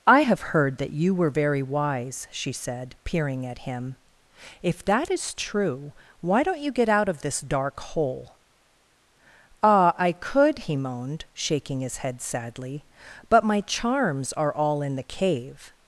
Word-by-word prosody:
"I 270 - +11
have 230 -10 +4
heard 140 -5 +1
that 140 - -4
you 175 +6 +1
were 175 -4 +2
very 145 -1 +1
wise," 135 -2 -3
she 135 - -5
said, 125 0 -8
peering 140 -7 -2
at 120 -1 -10
him. 130 0 -8 0.7
"If 175 -1 -2
that 225 - +2
is 360 -3 -2
true, 145 - -3 0.3
why 195 +10 +3
don't 370 -2 -2
you 290 0 -2
get 240 -3 +2
out 210 -1 +4
of 175 -6 -2
this 140 -1 -2
dark 140 -1 -3
hole?" 150 -6 -5 1.2
"Ah, 195 -5 +8
I 180 -1 +2
could," 280 - +3
he 165 -10 -4
moaned, 130 +3 -6
shaking 140 -3 -2
his 130 -2 -5
head 130 -3 -6
sadly, 130 +4 -7 0.4
"but 230 -1 +8
my 210 -1 +2
charms 200 - 0
are 150 -1 0
all 150 -1 0
in 140 -1 -3
the 130 - -6
cave. 150 -9 -3
150 Hz, 165 wpm, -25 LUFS, 130-195 Hz, 1.2 s, I